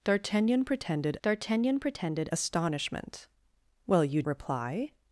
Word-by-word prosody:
D'Artagnan 210 +5 +3
pretended 155 - -1
d'artagnan 225 +5 +2
pretended 165 - -3
astonishment. 165 -3 -2 0.6
"Well, 180 -5 +5
you 150 +2 +1
reply?" 145 - -3
180 Hz, 95 wpm, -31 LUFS, 150-230 Hz, 0.6 s, Well